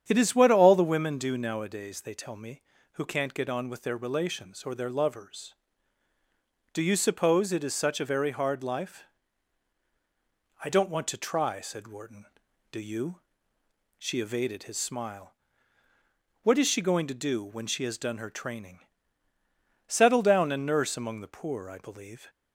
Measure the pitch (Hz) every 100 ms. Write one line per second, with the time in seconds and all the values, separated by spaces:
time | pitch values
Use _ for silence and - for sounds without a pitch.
0 | - 220 214 247 247 214 185 190 165 160
1 | 156 143 131 127 117 110 107 107 101 95
2 | - 104 - 107 110 139 _ _ _ -
3 | 151 151 139 - 131 123 127 123 123 120
4 | 123 143 175 - 95 98 135 123 123 127
5 | 151 120 101 - - _ _ _ _ _
6 | _ _ _ _ _ _ _ 165 165 196
7 | - 180 170 170 202 175 143 - 151 -
8 | 135 139 143 131 139 139 127 127 185 -
9 | - _ _ _ _ _ _ _ _ _
10 | _ _ _ _ _ _ 147 190 196 160
11 | 151 - - 165 143 98 - 110 104 104
12 | 113 104 101 _ _ _ _ 113 107 110
13 | 143 180 _ _ _ _ _ _ _ _
14 | - 131 107 120 123 101 - 107 - 123
15 | 113 101 95 _ _ _ _ _ _ _
16 | _ _ _ _ 214 277 269 - 185 175
17 | 151 127 143 120 101 113 113 - 127 113
18 | 120 113 113 - 131 117 95 90 _ _
19 | _ _ _ _ _ _ _ _ _ -
20 | 233 247 202 196 156 139 139 151 131 -
21 | 117 110 98 - 160 123 92 95 - 101
22 | 101 113 - _ _